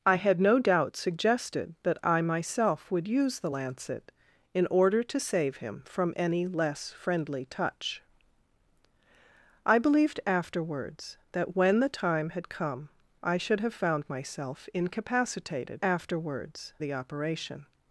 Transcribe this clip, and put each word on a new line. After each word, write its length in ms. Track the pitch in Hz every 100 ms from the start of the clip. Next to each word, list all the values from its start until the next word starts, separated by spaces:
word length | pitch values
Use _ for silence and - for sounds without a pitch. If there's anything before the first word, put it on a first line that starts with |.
I 100 | 196
had 260 | 185 202 175
no 180 | 196 254
doubt 380 | 226 175 143 -
suggested 760 | 190 170 214 240 - 139 135 165
that 160 | 175 -
I 180 | - 165
myself 680 | 165 165 170 - 220 156 -
would 180 | 180 180
use 320 | 254 269 -
the 120 | 165
lancet 600 | 135 131 127 - 117 - _ _ _ _
in 120 | 185 180
order 360 | 185 185 214
to 180 | 240 277
save 360 | - 185 139 -
him 260 | 117 120
from 280 | - - 175
any 320 | - 175 170 180
less 460 | 170 156 147 -
friendly 520 | - - 175 151 139
touch. 580 | 135 - 175 _ - - _ _ _ _ _ _ _ _ _ _ _ _ _ _ _ _ -
I 120 | 233
believed 420 | 269 294 302 -
afterwards, 920 | - 180 165 180 165 143 110 - - - _
that 240 | 180 175 185
when 240 | 185 214
the 80 | 277
time 420 | - 180 160 156
had 180 | 175 175
come 400 | - 156 127 147 _ _ _
I 140 | 170 175
should 240 | - 208
have 140 | 226
found 340 | - 175 151 -
myself 600 | 135 131 - 135 139 -
incapacitated 1080 | 185 175 - 208 247 240 196 - 143 - -
afterwards 960 | 196 175 - 170 160 131 151 - - _
the 140 | 147
operation. 720 | 135 131 147 156 160 - 139 143 _ _